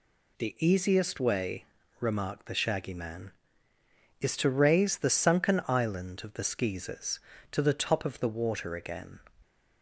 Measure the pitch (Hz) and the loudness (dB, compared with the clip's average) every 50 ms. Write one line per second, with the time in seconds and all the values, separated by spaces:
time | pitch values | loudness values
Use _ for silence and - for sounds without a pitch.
0 | _ _ _ _ _ _ _ _ 117 107 - _ 160 165 190 190 185 196 190 185 | _ _ _ _ _ _ _ _ -6 -6 -4 _ 4 4 4 4 4 4 4 4
1 | 180 - - - 131 120 104 95 92 92 98 101 - _ _ _ _ _ _ _ | 2 0 -4 0 2 2 2 2 0 -2 -6 -8 -12 _ _ _ _ _ _ _
2 | 123 117 107 104 98 95 101 - - - 98 - - 117 104 95 - - 90 87 | -2 0 0 0 0 -2 -4 -8 -10 -6 -4 -2 0 0 -2 -2 -4 -6 -10 -8
3 | 85 82 82 90 95 92 _ _ _ _ _ _ _ _ _ _ _ _ _ _ | -8 -8 -10 -10 -12 -14 _ _ _ _ _ _ _ _ _ _ _ _ _ _
4 | _ _ _ _ - 131 - - - 143 127 135 143 147 160 180 202 196 - - | _ _ _ _ -4 -4 -2 0 0 0 4 6 6 6 6 4 4 0 -2 -2
5 | - 131 - - - 170 170 180 175 - 196 185 - - 127 127 120 113 98 90 | 0 0 0 4 4 4 4 4 2 2 0 0 0 0 0 2 0 0 -4 -6
6 | 92 92 90 - - 107 _ - 101 - - - 127 110 95 90 - - - - | -8 -8 -10 -10 -12 -10 _ -6 -6 -6 -4 -2 -2 -2 -2 -4 -8 -8 -10 -8
7 | - - - - _ - - - - _ - - 143 147 139 - - - 160 156 | -8 -10 -10 -10 _ -20 -20 -20 -20 _ -4 0 2 2 0 0 2 0 0 0
8 | - 147 123 - - 117 107 113 117 113 107 - - 85 85 85 - - 85 90 | 0 -6 -4 -2 -4 -4 -2 0 -2 -2 -2 -4 -4 -6 -8 -6 -6 -8 -8 -8
9 | 90 92 92 92 - - _ - - _ _ _ _ _ _ _ | -10 -14 -16 -20 -20 -20 _ -20 -20 _ _ _ _ _ _ _